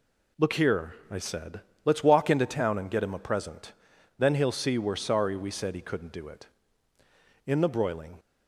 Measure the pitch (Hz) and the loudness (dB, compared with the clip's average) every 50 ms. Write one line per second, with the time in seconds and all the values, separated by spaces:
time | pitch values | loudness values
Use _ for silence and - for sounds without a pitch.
0 | _ _ _ _ _ _ _ - 156 151 - 156 160 135 110 87 80 82 - - | _ _ _ _ _ _ _ 0 0 0 2 2 4 4 4 2 0 -8 -14 -20
1 | - - 101 92 - - - 82 80 85 - 101 - _ _ _ _ 147 156 - | -14 -10 -8 -8 -6 -6 -8 -8 -8 -10 -16 -16 -18 _ _ _ _ 0 0 4
2 | - 151 147 156 160 - 151 139 127 - - 147 127 110 107 98 95 92 113 107 | 6 6 6 6 6 4 4 4 2 0 0 -2 0 0 0 -2 -4 -2 -2 -2
3 | 101 95 95 90 - - 110 101 - 85 82 85 - - - _ _ _ _ _ | -2 -2 -4 -8 -4 -2 -2 -2 -2 -6 -14 -16 -20 -20 -20 _ _ _ _ _
4 | _ _ _ - 123 139 147 143 143 127 - - - 139 127 117 104 101 98 - | _ _ _ 2 2 2 4 2 0 0 0 -2 -2 0 0 0 0 0 -2 -2
5 | - - 113 107 104 98 98 95 95 98 - - 107 95 90 90 85 - - 85 | -2 0 2 2 2 0 -2 -4 -6 -8 -6 -4 -6 -6 -6 -8 -8 -8 -8 -8
6 | 82 82 - 90 76 73 73 - - _ _ _ _ _ _ _ _ _ _ _ | -8 -10 -12 -12 -12 -12 -16 -18 -20 _ _ _ _ _ _ _ _ _ _ _
7 | _ _ _ _ _ _ _ _ _ - 139 151 170 170 120 117 107 92 82 82 | _ _ _ _ _ _ _ _ _ -2 0 2 2 0 2 0 0 0 -2 -6
8 | 80 80 90 85 _ _ _ _ _ | -10 -14 -18 -20 _ _ _ _ _